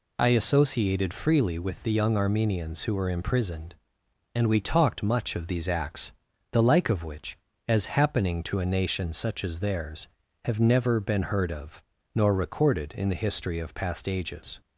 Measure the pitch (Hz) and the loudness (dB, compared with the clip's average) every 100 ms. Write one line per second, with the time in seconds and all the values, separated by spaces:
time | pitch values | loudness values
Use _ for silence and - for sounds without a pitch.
0 | _ - 123 120 - 139 143 - 101 95 | _ 0 2 4 4 4 4 2 0 0
1 | 95 - - 160 101 85 92 90 113 107 | -2 -2 2 2 2 -2 -4 -4 -2 0
2 | 107 107 101 107 110 92 82 80 - 98 | 2 2 2 2 0 -2 -4 -4 -2 0
3 | 92 90 - 127 101 80 82 - _ _ | 0 -2 0 0 -2 -6 -10 -16 _ _
4 | _ _ _ - 113 110 - 170 143 - | _ _ _ 0 2 2 2 4 2 2
5 | 104 120 - - 87 87 85 85 71 - | -2 -2 -2 -6 -4 -4 0 -2 -2 -4
6 | - - _ _ _ 120 117 160 - 92 | -6 -8 _ _ _ 2 6 4 2 -2
7 | 82 76 - - _ _ - 110 - - | -2 -10 -12 -14 _ _ 0 0 2 0
8 | 147 123 95 85 - 98 90 95 92 - | 2 2 0 -2 -2 -2 0 0 0 -2
9 | 87 - 113 - 90 82 101 92 78 80 | -2 -2 -4 -4 -6 -2 -2 -2 -6 -10
10 | - _ _ _ - 107 117 123 123 117 | -14 _ _ _ -4 2 4 4 2 0
11 | 101 104 87 101 90 78 73 - _ _ | 0 -2 0 -2 -2 -4 -10 -18 _ _
12 | _ 113 104 98 87 - 151 98 76 - | _ 0 2 2 -2 0 2 2 -4 -4
13 | 98 92 107 - 95 85 82 - 92 85 | -2 0 -2 -2 -4 -6 -6 -6 -6 -4
14 | - 95 87 85 - - _ | -4 -4 -4 -8 -10 -12 _